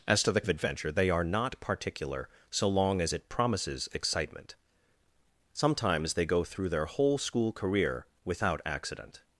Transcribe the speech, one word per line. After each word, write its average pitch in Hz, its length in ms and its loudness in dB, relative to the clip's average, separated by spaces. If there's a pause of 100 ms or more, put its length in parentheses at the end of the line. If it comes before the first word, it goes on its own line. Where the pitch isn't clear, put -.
As 104 160 4
to 113 80 4
the 101 100 2
of - 80 -2
adventure, 76 440 -2
they 92 180 2
are 85 140 2
not 107 360 -2
particular 69 680 -6 (220)
so - 180 0
long 95 320 2
as 98 120 0
it - 160 -6
promises 101 640 -2
excitement. - 600 -4 (1000)
Sometimes 92 640 2
they 85 120 2
go 87 180 2
through 95 240 -4
their 78 180 0
whole 143 320 2
school 113 340 0
career 92 540 0 (180)
without 107 400 0
accident. - 580 -8 (180)